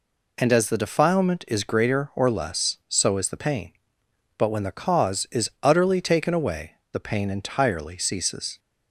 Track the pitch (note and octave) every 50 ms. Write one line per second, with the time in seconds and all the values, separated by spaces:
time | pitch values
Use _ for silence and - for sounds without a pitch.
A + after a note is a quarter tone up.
0 | _ _ _ _ _ _ _ - B2+ A#2 B2 A#2 A2 - A2+ G#2 G#2+ - - -
1 | D3+ E3 F#3 G3 F#3+ F3+ F3+ F3 - - A#2 G#2 G2+ - A2+ A2 A2+ A#2+ C3+ C#3
2 | C#3+ C#3+ _ - C3 B2+ A2+ F2+ D2+ D#2 - - - - - _ _ _ - -
3 | - A2+ G2 G2 F#2 - - - - D3+ D3 A2 E2+ E2+ _ _ _ _ _ _
4 | _ _ _ _ _ _ _ - A2+ G#2+ A2 G#2+ G2+ F#2+ - - - F#3 F3+ E3
5 | A#2+ F#2+ G2 - - - - B2 G#2+ - _ _ - C#3+ D#3 F3 F3+ F#3+ F#3+ F#3
6 | - - - D#3+ - F3+ E3+ E3+ D3 G#2+ D#2+ D#2 D#2 E2+ _ _ _ _ - -
7 | _ - A#2 G#2 G2+ G2 G2 G2 - - - - C#3 B2 F#2 D#2+ D2 D#2 F2+ F2+
8 | - - G#2+ F#2 - - - - - - - _ _ _ _ _ _ _